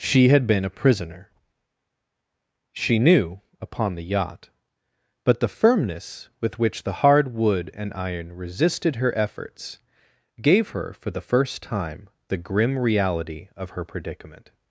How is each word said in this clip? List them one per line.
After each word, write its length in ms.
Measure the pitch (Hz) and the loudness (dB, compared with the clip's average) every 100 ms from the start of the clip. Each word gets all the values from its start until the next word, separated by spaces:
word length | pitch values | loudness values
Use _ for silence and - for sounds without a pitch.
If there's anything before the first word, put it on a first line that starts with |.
She 260 | - 135 127 | 2 4 6
had 180 | 143 117 | 6 4
been 180 | 101 | 0
a 60 | 95 | 0
prisoner 580 | - 139 104 82 87 - _ _ _ _ _ _ _ _ _ _ _ _ _ _ | 2 2 2 -2 -12 -20 _ _ _ _ _ _ _ _ _ _ _ _ _ _
she 240 | - - 113 | -10 0 2
knew, 420 | 135 175 85 90 _ _ | 6 4 2 -10 _ _
upon 320 | - - 104 | -12 -4 -4
the 100 | 85 | -4
yacht, 460 | 85 98 87 98 - _ _ _ _ _ _ _ | -2 -2 -2 -8 -20 _ _ _ _ _ _ _
but 180 | - 120 | 0 0
the 60 | 113 | -2
firmness 840 | - 220 247 113 82 - - - _ | 2 4 4 0 -6 -12 -18 -20 _
with 160 | 113 - | -6 0
which 260 | 113 - | -2 0
the 220 | - 95 | -8 2
hard 300 | 143 143 139 | 4 4 2
wood 340 | 113 110 95 85 | 0 0 0 -4
and 180 | - 104 | -8 -8
iron 400 | 92 92 87 85 | -6 -6 -6 -8
resisted 600 | 87 90 92 170 - 170 | -10 -10 0 0 0 -4
her 200 | 117 127 | 0 -2
efforts 600 | 110 107 - - - - - _ _ _ _ _ - | 0 -2 -4 -14 -14 -18 -18 _ _ _ _ _ -2
gave 280 | 135 202 214 | 4 4 2
her 220 | 92 85 | -6 -8
for 200 | - - | -8 -8
the 160 | 87 - | -8 0
first 340 | 123 135 - | 0 0 -6
time 480 | - 107 82 78 - _ _ | -6 -4 -4 -8 -16 _ _
the 80 | 92 | -6
grim 420 | 85 98 120 135 | -2 0 0 0
reality 720 | 123 107 95 85 82 78 - | 0 2 0 -2 -4 -10 -14
of 140 | - 87 | -12 -10
her 160 | - | -10
predicament. 680 | 82 87 82 78 78 76 _ _ _ | -8 -8 -10 -12 -16 -20 _ _ _